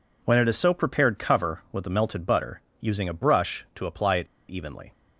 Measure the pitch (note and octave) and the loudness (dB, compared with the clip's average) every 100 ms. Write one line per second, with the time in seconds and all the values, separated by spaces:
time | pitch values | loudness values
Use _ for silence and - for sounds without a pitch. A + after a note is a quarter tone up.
0 | _ _ - A#2+ A#2 A2 F3 F3 C#3 - | _ _ 2 4 4 2 2 0 -2 2
1 | C3 G#2+ - B2 E2+ F2 _ G2 F2+ G2 | 2 2 0 2 2 -6 _ -8 -2 0
2 | A2 F#2 F2 G#2 A#1+ - _ _ A2 G2+ | 0 -2 0 0 -2 -14 _ _ -4 -2
3 | F#2 E2 C3+ A2+ E2+ - - - F#2 - | -4 -2 2 2 0 -8 -14 -8 -8 -2
4 | G2+ F#2 E2 _ - F2+ D#2 A#1 - _ | 0 0 -2 _ -12 -10 -10 -14 -18 _
5 | _ | _